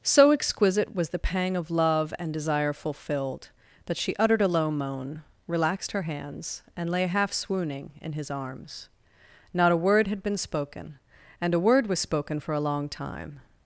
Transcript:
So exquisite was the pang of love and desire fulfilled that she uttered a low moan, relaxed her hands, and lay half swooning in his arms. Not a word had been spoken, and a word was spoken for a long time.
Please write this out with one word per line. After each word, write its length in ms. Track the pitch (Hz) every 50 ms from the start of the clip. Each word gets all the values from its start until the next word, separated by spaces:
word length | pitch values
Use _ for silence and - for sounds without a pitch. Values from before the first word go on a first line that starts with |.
| _
So 280 | - - 294 277 285
exquisite 640 | 302 285 - - - - 208 190 185 208 - - -
was 140 | 185 170 -
the 100 | - 170
pang 360 | - - 175 190 185 185 185
of 140 | 180 165 160
love 440 | 165 165 160 160 160 156 156 156 -
and 160 | - 175 160 151
desire 400 | 156 147 160 147 147 147 147 147
fulfilled 760 | - - 156 147 - - - 147 143 135 135 131 135 - - _ _ _ _ _ _ _
that 120 | - 170
she 180 | - - - -
uttered 260 | - 220 214 226 202
a 60 | 202
low 240 | 185 175 165 156 156
moan, 500 | 151 147 139 135 139 135 131 135 139 160 151 _ _ _ _
relaxed 440 | - 170 165 165 156 190 190 - -
her 120 | - 202 170
hands, 600 | 170 151 143 - 147 147 - 165 - - - _ - _
and 140 | - 170 170
lay 160 | 175 180 185
half 240 | 180 175 202 202 196
swooning 600 | - - - - 190 190 175 151 139 139 139 - 139 -
in 120 | - 156 147
his 180 | 156 147 -
arms. 560 | 143 139 135 131 131 - - 151 - - - _ _ _ _ _ _ _ _ _ - _ _ _ -
Not 180 | 180 175 175
a 60 | 175
word 300 | 165 170 190 208 214 220
had 160 | 190 214 196 -
been 140 | 208 202
spoken, 600 | 196 - - - 151 143 143 - - - 151 147 135 _ _ _ - - - - _
and 140 | 175 175 170
a 60 | 170
word 280 | 175 220 247 269 240
was 120 | 202 185 -
spoken 400 | - - 156 151 143 - 151 151
for 140 | - - 156
a 60 | 147
long 300 | 147 147 147 147 143 147
time. 520 | - - 139 - - 71 - 151 143 135 - _ _ _ _